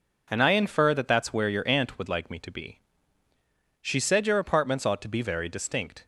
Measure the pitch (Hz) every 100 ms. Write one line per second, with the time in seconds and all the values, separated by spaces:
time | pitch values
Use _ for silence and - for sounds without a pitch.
0 | _ _ _ 110 139 202 202 - 151 143
1 | 120 117 - 113 107 101 - 139 123 -
2 | 90 87 - 85 - 90 80 - _ _
3 | _ _ _ _ _ _ _ _ - 139
4 | - 196 214 208 180 160 131 131 107 101
5 | 110 113 113 85 85 98 - 131 87 -